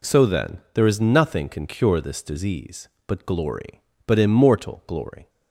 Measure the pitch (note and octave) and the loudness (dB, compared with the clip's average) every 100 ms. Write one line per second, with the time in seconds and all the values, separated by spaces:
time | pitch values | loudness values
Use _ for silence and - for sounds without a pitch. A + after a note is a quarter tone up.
0 | - C#3+ B2 E2+ G1+ - _ - A2 G#2 | 2 4 4 2 -4 -12 _ 0 0 2
1 | A2 C#3+ D3+ F#2 C#2+ - D2 - A2+ E2 | 2 2 2 -4 -6 -8 -10 -2 0 0
2 | C#2 - - D2+ G2 E2 - - - _ | -4 -12 -10 -6 -6 -8 -10 -18 -20 _
3 | - F#2+ - F2 D2+ A1+ - _ _ _ | -10 -8 -4 -4 -4 -8 -12 _ _ _
4 | - A2 G#2 A2+ C#3 A2 - - - E2 | 0 2 4 6 6 4 -2 -16 -10 -10
5 | - - - _ _ | -10 -16 -20 _ _